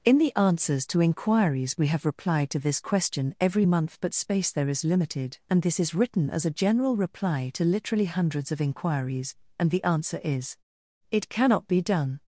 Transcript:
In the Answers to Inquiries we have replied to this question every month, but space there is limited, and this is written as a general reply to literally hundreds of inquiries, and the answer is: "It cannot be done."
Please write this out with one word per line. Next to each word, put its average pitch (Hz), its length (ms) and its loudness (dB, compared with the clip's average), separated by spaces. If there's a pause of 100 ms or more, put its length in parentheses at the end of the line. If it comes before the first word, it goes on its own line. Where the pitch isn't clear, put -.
In 254 140 6
the 302 180 2
Answers 170 520 2
to - 120 0
Inquiries 165 760 2
we 156 80 2
have 156 220 0
replied 147 440 -2
to 151 60 -2
this 143 220 -2
question 147 580 -2
every 190 280 2
month, 175 360 0
but - 140 -4
space - 380 -4
there 143 160 0
is 143 160 -4
limited, 156 560 -2 (100)
and 180 140 4
this 175 160 0
is 165 160 -2
written 170 340 0
as 165 160 -2
a 160 60 0
general 233 440 0
reply 170 580 -2
to 175 100 -4
literally 208 420 0
hundreds 165 460 -2
of 151 100 -4
inquiries, 135 720 -4 (240)
and 165 140 2
the 185 100 0
answer 165 420 -2
is: 135 320 -4 (540)
"It 214 200 -2
cannot 233 360 2
be 180 160 2
done." 147 380 -2 (160)